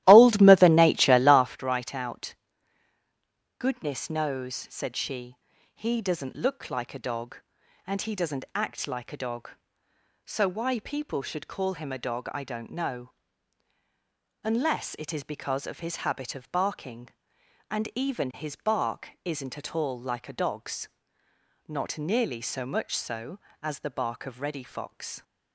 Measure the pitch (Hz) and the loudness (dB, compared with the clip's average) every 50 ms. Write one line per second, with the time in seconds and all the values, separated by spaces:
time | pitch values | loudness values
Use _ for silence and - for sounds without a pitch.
0 | _ - 202 220 247 247 220 190 196 196 196 185 180 170 160 165 165 160 - - | _ 12 12 12 12 10 8 8 10 10 12 12 10 8 8 8 6 6 4 2
1 | - - 127 123 127 143 143 131 127 - - - 139 131 127 127 127 - - 131 | 4 6 6 6 8 8 8 8 6 2 -4 -8 -4 -4 -4 -4 -4 -8 -8 -8
2 | 127 123 - - - - - _ _ _ _ _ _ _ _ _ _ _ _ _ | -8 -8 -10 -10 -14 -16 -16 _ _ _ _ _ _ _ _ _ _ _ _ _
3 | _ _ _ _ _ _ _ _ _ _ _ _ - 254 254 - - 151 135 - | _ _ _ _ _ _ _ _ _ _ _ _ -2 -2 -2 -2 -6 -6 -6 -6
4 | - - 160 156 156 147 135 131 127 127 127 - - - - - 147 127 117 - | -6 -4 -2 -2 -2 -2 -2 -4 -6 -8 -8 -10 -12 -12 -10 -8 -8 -8 -6 -6
5 | - - 135 123 123 123 127 _ _ _ _ _ _ _ _ - - 233 240 233 | -6 -6 -6 -8 -10 -12 -18 _ _ _ _ _ _ _ _ -6 -4 -2 -2 -2
6 | 196 190 175 - 139 131 - 131 170 269 277 _ - - 151 123 123 - - 135 | 0 -2 -2 -2 -4 -10 -8 -2 -2 -2 -2 _ -10 -6 -6 -6 -6 -6 -10 -8
7 | - 127 120 117 120 123 - - _ _ _ _ _ _ _ _ _ - 196 190 | -6 -6 -4 -6 -6 -10 -16 -20 _ _ _ _ _ _ _ _ _ -6 -6 -6
8 | - 220 214 185 180 143 147 135 131 _ _ 202 214 - - - - - 131 123 | -4 -6 -4 -4 -4 -4 -4 -6 -8 _ _ -6 -6 -6 -6 -10 -8 -6 -6 -8
9 | 120 - 151 139 131 123 120 120 _ - - _ _ _ _ _ _ _ _ _ | -8 -10 -10 -8 -6 -8 -8 -8 _ -18 -20 _ _ _ _ _ _ _ _ _
10 | _ _ _ _ _ - - - 208 190 180 208 233 262 254 220 _ - - 294 | _ _ _ _ _ -12 0 0 0 0 0 -2 -2 -2 -2 -4 _ -6 -6 -6
11 | 294 - - 139 135 - - 151 - - - - 190 190 180 147 160 139 135 127 | -6 -4 -6 -6 -6 -6 -8 -10 -10 -10 -6 -4 -4 -4 -2 -4 -6 -8 -8 -6
12 | - 131 117 120 120 - - 139 139 - 127 117 117 - - 135 175 139 127 123 | -6 -6 -6 -6 -6 -8 -8 -8 -8 -6 -8 -8 -8 -8 -8 -6 -6 -6 -6 -8
13 | 123 - _ _ _ _ _ _ _ _ _ _ _ _ _ _ _ _ _ _ | -12 -16 _ _ _ _ _ _ _ _ _ _ _ _ _ _ _ _ _ _
14 | _ _ _ _ _ _ _ _ - 220 226 233 277 320 208 127 - - - - | _ _ _ _ _ _ _ _ -4 -2 -2 0 0 0 -2 -4 -6 -12 -12 -12
15 | 151 - - 147 135 - 147 - - 143 135 139 - - - - - 170 - - | -10 -8 -8 -8 -8 -8 -12 -8 -4 -4 -4 -4 -4 -8 -10 -8 -8 -8 -8 -4
16 | - 160 139 - 127 - - 131 - _ - 180 190 202 196 - - 131 117 120 | -4 -4 -4 -4 -8 -10 -10 -12 -12 _ -2 -2 -2 -2 -4 -8 -14 -14 -14 -14
17 | 123 - _ _ _ _ _ _ _ _ _ _ _ _ 220 214 220 - _ 254 | -16 -20 _ _ _ _ _ _ _ _ _ _ _ _ -4 -4 -4 -4 _ -4
18 | 269 277 254 - 143 127 - - 156 151 - _ _ 214 220 180 131 113 - - | -4 -4 -2 -4 -4 -6 -6 -8 -10 -10 -10 _ _ -2 0 0 0 -2 -4 -6
19 | - - - _ _ 180 160 - 139 131 - 151 - - - 165 156 139 127 120 | -14 -20 -20 _ _ -6 -6 -6 -8 -10 -10 -12 -12 -8 -4 -4 -4 -4 -4 -6
20 | 123 131 123 120 - - 127 - 185 151 107 107 _ - - - - - _ _ | -6 -8 -8 -8 -10 -14 -6 -4 -4 -4 -4 -6 _ -12 -12 -12 -12 -16 _ _
21 | _ _ _ _ _ _ _ _ _ _ _ _ _ - 151 143 120 - - 156 | _ _ _ _ _ _ _ _ _ _ _ _ _ -8 -6 -6 -6 -6 -6 -6
22 | 147 160 208 254 240 160 123 117 120 - - 135 127 127 151 220 - - - - | -4 -2 -2 -2 -2 -2 -6 -8 -8 -8 -6 -6 -6 -4 -4 -4 -4 -4 -8 -8
23 | - - 120 113 113 135 180 - _ - - _ - 156 147 - - 147 - - | -6 -6 -8 -8 -8 -12 -14 -16 _ -20 -20 _ -8 -8 -8 -6 -8 -8 -4 -4
24 | 123 117 117 - - 139 117 123 139 147 151 139 123 - - 120 110 - _ _ | -4 -4 -4 -6 -12 -12 -10 -8 -8 -8 -6 -8 -12 -10 -10 -10 -10 -10 _ _
25 | - - - - _ _ _ _ _ _ | -14 -14 -14 -14 _ _ _ _ _ _